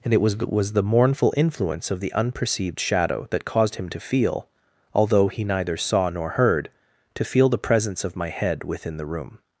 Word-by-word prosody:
And 120 - 0
it 110 - +5
was 105 -1 +2
was 105 -2 -1
the 105 -2 +3
mournful 120 +6 +4
influence 100 - 0
of 95 - -2
the 95 0 -5
unperceived 110 -7 -1
shadow - - 0
that - - -3
caused 110 -1 +1
him 95 - -7
to - - -8
feel, 130 -3 -1 0.5
although 105 -1 +5
he 110 - -5
neither 95 -4 -2
saw 95 -1 +2
nor 85 -2 -5
heard, - - +2 0.4
to - - -3
feel 130 +1 +5
the 120 - +1
presence 105 -5 0
of 95 -3 -5
my 85 -2 -4
head 80 - -3
within 80 -1 -7
the 75 - -6
room. 80 -3 -8
100 Hz, 200 wpm, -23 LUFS, 90-115 Hz, 0.5 s, it